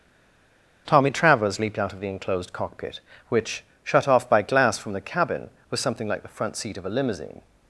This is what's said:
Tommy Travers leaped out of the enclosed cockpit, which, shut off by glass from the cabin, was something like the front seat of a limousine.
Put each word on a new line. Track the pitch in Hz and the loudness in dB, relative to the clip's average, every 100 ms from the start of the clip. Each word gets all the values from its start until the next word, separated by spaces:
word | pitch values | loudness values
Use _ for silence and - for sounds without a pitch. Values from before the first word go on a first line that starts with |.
| _ _ _ _ _ _ _ _ - | _ _ _ _ _ _ _ _ 4
Tommy | 151 135 | 4 4
Travers | 117 165 135 104 95 | 4 4 6 2 0
leaped | 110 107 | -4 -2
out | 101 | -4
of | 95 | -4
the | 98 | -6
enclosed | 95 - 92 90 | -6 -4 -4 -4
cockpit, | - 87 - - - _ - _ | -8 -10 -8 -12 -12 _ -20 _
which, | 117 104 - _ _ | -2 -2 -12 _ _
shut | - 147 139 | 0 2 4
off | 123 - | 2 4
by | 110 | 2
glass | 98 135 123 - | 4 4 4 2
from | 113 | -8
the | 98 | -10
cabin, | - 175 160 80 60 _ _ | -6 -4 -2 -4 -8 _ _
was | 123 | -4
something | 135 113 110 | -4 -4 -6
like | 95 | -6
the | - | -8
front | - 110 - | -8 -6 -6
seat | 107 98 | -10 -8
of | 90 | -4
a | |
limousine. | 117 135 87 53 50 _ _ | -2 -2 -4 -10 -16 _ _